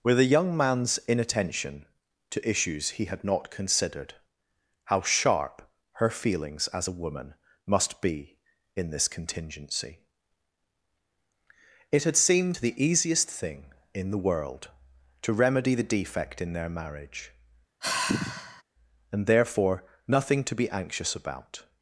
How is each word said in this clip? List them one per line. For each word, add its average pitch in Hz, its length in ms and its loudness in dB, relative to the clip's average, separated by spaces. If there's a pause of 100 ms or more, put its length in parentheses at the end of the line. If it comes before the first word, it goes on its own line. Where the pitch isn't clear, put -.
With 123 140 6
a 131 80 8
young 165 320 4
man's 127 400 2 (100)
inattention 98 760 0 (460)
to - 180 -2
issues 80 420 -2
he 110 140 -2
had 92 180 -6
not 98 280 0
considered 87 640 -4 (680)
how 98 160 2
sharp 82 600 0 (320)
her 113 160 2
feelings 76 600 -2
as 90 180 -4
a 92 120 -6
woman 73 360 -8 (320)
must - 340 2
be 78 380 -2 (380)
in 85 160 -2
this 73 180 0
contingency. 82 920 -8 (1900)
It 147 120 4
had 160 120 2
seemed 180 400 4
the 120 220 0
easiest 160 500 2
thing 71 460 -8 (220)
in 95 160 -4
the 104 80 -2
world 78 500 -2 (540)
to 113 100 0
remedy 127 400 4
the 117 160 -2
defect 92 540 -2
in 85 100 -4
their 85 160 -4
marriage, 78 600 -10 (1800)
and 104 160 0
therefore 104 580 4 (220)
nothing 139 380 2
to - 100 -4
be 117 140 0
anxious - 480 -6
about. - 460 -10 (200)